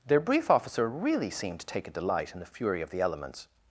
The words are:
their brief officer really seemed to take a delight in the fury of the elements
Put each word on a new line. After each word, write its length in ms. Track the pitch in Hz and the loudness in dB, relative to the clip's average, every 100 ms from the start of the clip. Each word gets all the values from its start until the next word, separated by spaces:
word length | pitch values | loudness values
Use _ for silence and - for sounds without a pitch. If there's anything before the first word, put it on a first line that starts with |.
| - | 6
their 120 | 147 | 4
brief 300 | 175 302 - | 6 0 6
officer 400 | 139 - - 113 | 4 4 0 0
really 400 | 139 262 311 110 | 0 0 0 -2
seemed 300 | - 95 85 | -4 -6 -6
to 60 | |
take 220 | - 104 87 | -6 -8 -6
a 40 | |
delight 420 | 80 92 90 78 | -4 0 0 -2
in 60 | 90 | -10
the 60 | |
fury 360 | 87 - 113 90 | -14 -4 -2 -2
of 80 | 80 | -4
the 120 | 92 | -2
elements 460 | 92 76 69 - - _ _ | -2 -2 -10 -12 -20 _ _